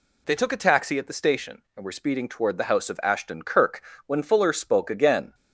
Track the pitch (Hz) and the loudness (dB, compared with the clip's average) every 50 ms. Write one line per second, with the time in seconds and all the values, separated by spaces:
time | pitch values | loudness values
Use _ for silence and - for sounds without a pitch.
0 | _ _ _ _ _ - 151 147 247 247 269 220 - 185 147 139 - - 147 135 | _ _ _ _ _ -4 0 0 0 -2 -2 0 2 4 4 4 2 0 -4 -4
1 | - - - - - 156 139 - - - - - _ _ _ - 98 95 - - | -4 -6 -12 0 2 2 2 2 -4 -12 -16 -20 _ _ _ -12 -12 -10 -12 -4
2 | _ 147 135 127 123 120 - - 117 104 95 87 113 - 107 98 - - - - | _ -2 -2 -2 -4 -8 -4 0 0 0 0 -2 0 0 0 0 0 -4 -8 -2
3 | - 101 104 - - - 85 80 - - - 185 127 - - - _ - - - | 0 -2 -2 -2 -4 -12 -12 -12 -10 0 2 4 2 2 0 -12 _ -20 -20 -20
4 | _ - 139 151 147 - 220 214 196 165 147 - - _ 117 98 92 - 107 101 | _ -4 -4 -4 0 2 2 4 4 2 0 -2 -2 _ 0 0 2 -2 0 4
5 | 143 147 123 95 - - _ _ _ _ | 4 4 4 2 -2 -8 _ _ _ _